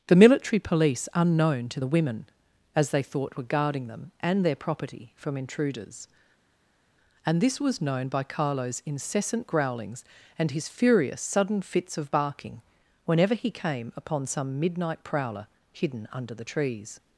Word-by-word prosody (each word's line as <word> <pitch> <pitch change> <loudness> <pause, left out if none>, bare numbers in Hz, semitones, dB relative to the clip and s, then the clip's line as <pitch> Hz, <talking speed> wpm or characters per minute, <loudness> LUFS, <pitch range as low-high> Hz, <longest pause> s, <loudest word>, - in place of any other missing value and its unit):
The 180 - +8
Military 225 +2 +10
Police 160 - +2
unknown 160 -7 +3
to 145 - -6
the 130 -2 -2
women, 150 -7 0 0.5
as 150 -2 +3
they 145 -3 +2
thought 140 +2 -5
were 140 - -5
guarding 145 -2 -1
them 115 +8 -14
and 180 +2 +2
their 160 -4 +3
property 140 -6 -7
from 145 -2 -6
intruders, 130 -1 -6 1.2
and 165 +2 +3
this 260 +3 +2
was 260 - 0
known 135 -2 -2
by 135 0 -1
Carlo's 130 -4 -3
incessant 205 - -2
growlings 120 -6 -2 0.3
and 160 -4 0
his 160 -2 -4
furious, 225 - +3
sudden 200 0 +1
fits 180 -1 -3
of 150 -2 -6
barking 145 -5 -2 0.4
whenever 175 +8 +4
he 230 +1 -3
came 135 -10 -5
upon 140 -1 -4
some 135 0 -4
midnight 175 -2 -2
prowler 115 -9 -4 0.3
hidden 120 - -5
under 120 -2 -8
the 115 - -12
trees. 115 -5 -4
150 Hz, 155 wpm, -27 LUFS, 130-170 Hz, 1.2 s, Military